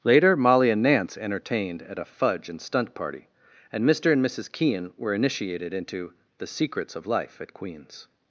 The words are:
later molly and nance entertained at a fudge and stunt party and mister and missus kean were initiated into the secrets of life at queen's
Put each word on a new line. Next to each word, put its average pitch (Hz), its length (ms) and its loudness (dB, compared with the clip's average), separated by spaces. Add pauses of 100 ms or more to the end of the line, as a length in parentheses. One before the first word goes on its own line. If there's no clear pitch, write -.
later 156 320 6
molly 127 360 6
and 107 100 2
nance 120 340 2
entertained 98 680 -4
at 90 160 -10
a 87 60 -6
fudge 98 440 -2
and 85 100 -12
stunt - 360 -4
party 73 320 -8 (440)
and 110 140 -2
mister 156 260 4
and 143 80 4
missus 123 300 -2
kean 92 480 -2
were 110 160 -2
initiated 95 640 -2
into 90 380 -6 (260)
the 95 80 -10
secrets - 480 -4
of 85 100 -8
life 98 340 -4
at - 140 -14
queen's 80 540 -14 (240)